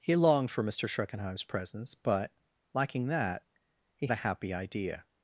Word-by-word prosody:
He 170 - +5
longed 155 -6 +7
for 120 - -1
Mister 105 -1 0
Schreckenheim's 95 -3 -3
presence, 105 +6 -2
but, 100 0 0 0.4
lacking 130 -1 0
that, 110 - 0 0.5
he - - -2
a - - 0
happy 95 - -1
idea. 95 +1 -4
110 Hz, 150 wpm, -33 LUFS, 95-135 Hz, 0.5 s, longed